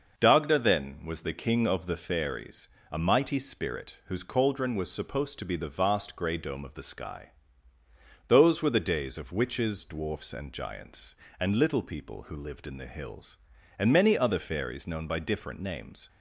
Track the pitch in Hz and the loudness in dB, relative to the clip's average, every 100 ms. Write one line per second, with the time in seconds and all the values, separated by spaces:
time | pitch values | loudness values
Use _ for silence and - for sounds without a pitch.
0 | _ _ 113 147 147 147 117 82 69 69 | _ _ 6 6 6 2 4 2 0 -10
1 | 76 82 85 82 117 117 113 92 87 82 | -8 -4 -4 -4 0 2 2 2 0 -6
2 | - 87 73 62 57 - - _ _ 78 | -2 -2 0 -4 -10 -14 -16 _ _ -2
3 | 87 117 139 135 - - 71 58 - - | 2 2 2 -2 -2 -4 -6 -4 -10 -16
4 | - 90 - 127 135 135 127 107 87 - | -8 -8 -2 2 2 2 -2 -2 -2 -4
5 | 92 131 143 - 90 85 76 71 95 101 | -4 -4 -4 -6 -4 -4 -4 0 2 2
6 | - - 82 82 76 69 69 - - - | -2 -4 -2 -2 -4 -8 -8 -10 -10 -8
7 | 50 - - _ _ _ - _ _ _ | -10 -12 -16 _ _ _ -20 _ _ _
8 | - - _ 123 165 160 151 117 87 80 | -20 -20 _ 8 8 6 2 2 2 0
9 | 67 71 69 90 127 - 113 98 - 78 | -2 -6 -6 -2 0 0 0 -2 -4 -4
10 | 78 76 - 60 71 - 55 50 - - | -4 -4 -6 -8 -10 -8 -8 -8 -12 -10
11 | - - - - 92 104 156 139 - 78 | -12 -14 -20 -2 2 4 4 2 -2 -10
12 | - 52 - 78 71 67 71 67 65 - | -8 -14 -10 -10 -8 -10 -12 -10 -10 -10
13 | 65 - - - _ - _ - 104 156 | -10 -12 -16 -18 _ -20 _ 0 4 6
14 | 208 196 120 92 - 78 64 65 - 80 | 6 4 2 0 0 -4 -2 -6 -6 -6
15 | 80 82 80 101 - 57 95 71 55 - | -2 -4 -2 -4 -4 -8 -6 -8 -10 -16
16 | - _ | -18 _